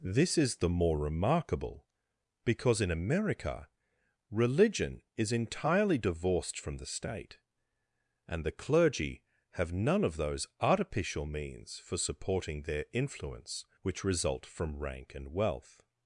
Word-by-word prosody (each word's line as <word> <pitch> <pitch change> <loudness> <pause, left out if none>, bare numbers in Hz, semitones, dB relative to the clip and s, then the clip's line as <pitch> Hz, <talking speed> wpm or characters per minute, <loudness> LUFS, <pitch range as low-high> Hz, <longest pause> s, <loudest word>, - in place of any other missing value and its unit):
This 140 - +4
is 140 -9 +4
the 85 - +1
more 85 -2 +3
remarkable, 85 - 0 0.6
because 120 0 +3
in 105 - +2
America 105 - -1 0.6
religion 120 - +4 0.2
is 110 +1 +1
entirely 150 - +3
divorced 90 -4 0
from 75 -3 -6
the - - -13
state, - - -7 0.8
and 80 -2 -6
the - - -1
clergy 130 - +3 0.3
have 85 -2 -2
none 115 - +3
of 80 - 0
those 75 -3 -2
artificial 75 -2 +2
means 75 -4 -8
for - - -6
supporting 80 -6 -2
their 75 +1 -3
influence 115 - -4 0.2
which 95 0 -4
result 85 -8 +1
from 75 -3 -6
rank 65 -3 -9
and 70 0 -12
wealth. - - -2
90 Hz, 125 wpm, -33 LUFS, 75-125 Hz, 0.8 s, This